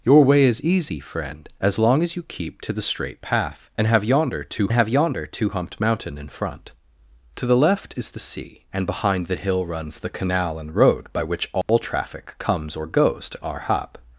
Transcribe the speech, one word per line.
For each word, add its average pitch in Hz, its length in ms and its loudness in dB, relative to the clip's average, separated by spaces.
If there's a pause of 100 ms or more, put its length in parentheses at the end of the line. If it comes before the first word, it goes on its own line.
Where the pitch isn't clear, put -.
"Your 147 200 8
way 139 200 6
is 123 200 2
easy, 165 360 0
friend, 73 480 -10 (120)
as 98 180 2
long 120 240 4
as 170 140 -2
you 175 80 -6
keep - 380 -8
to - 120 -6
the 104 80 -2
straight - 400 -4
path 98 560 -4
and 110 80 2
have 110 180 4
yonder 120 400 2
two 98 280 -2
have 117 180 2
yonder 127 380 0
two 101 240 -2
humped 90 300 -4
mountain 107 380 0
in 82 100 -10
front. - 440 -8 (640)
To 127 100 -4
the 123 100 4
left 170 420 2
is 123 120 -4
the - 100 -10
sea, - 420 -6 (120)
and 95 120 0
behind 92 420 -2
the 90 80 -2
hill 92 300 -2
runs 80 340 -6
the 92 100 -6
canal 90 480 -2
and 78 160 -10
road 104 400 4
by 82 100 -2
which 82 300 -4
all - 240 2
traffic - 600 -6
comes 80 380 -2
or 78 100 -4
goes 110 440 0
to - 120 -12
Ar 76 180 -6
hap. - 380 -4 (220)